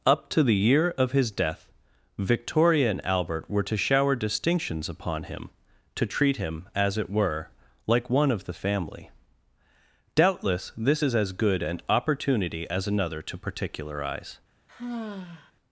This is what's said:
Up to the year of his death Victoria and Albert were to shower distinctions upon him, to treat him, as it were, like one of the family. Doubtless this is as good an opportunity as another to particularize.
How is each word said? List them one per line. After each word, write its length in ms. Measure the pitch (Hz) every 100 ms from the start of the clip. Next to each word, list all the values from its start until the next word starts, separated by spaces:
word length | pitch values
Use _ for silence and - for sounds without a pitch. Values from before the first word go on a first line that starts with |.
Up 260 | - 143 -
to 120 | -
the 140 | 135
year 400 | 101 107 143 175 -
of 140 | 127
his 180 | 139 117
death 400 | - 80 82 _ _ _ _ _ -
Victoria 720 | 98 120 - 156 170 156 120
and 160 | 92
Albert 420 | - 95 87 80 -
were 140 | 101
to 160 | 98 107
shower 380 | - 135 139
distinctions 720 | 127 107 - - 175 - 80 80
upon 360 | 80 90 78
him, 260 | 80 - - _ _ _ _
to 140 | - 110
treat 300 | - 143 135
him, 300 | 85 80 90
as 240 | 98 101 101
it 120 | -
were, 420 | 104 95 78 78 _ _ _
like 240 | - 120 -
one 220 | 131 147
of 140 | 104
the 80 | -
family. 580 | - 98 101 82 80 87 _ _ _ _ _ _ _ _ _ _
Doubtless 560 | - 180 185 101 90 - -
this 260 | 117 151
is 140 | 143
as 180 | 117 98
good 300 | 95 107 92
an 180 | 80 87 -
opportunity 800 | 113 - 143 - 120 90 82 82
as 180 | 95 98
another 360 | 101 87 78
to 160 | - 87
particularize. 1000 | - - 90 - 76 73 71 69 - - _ _ _ - 240 240 220 196 175 165 _ _ _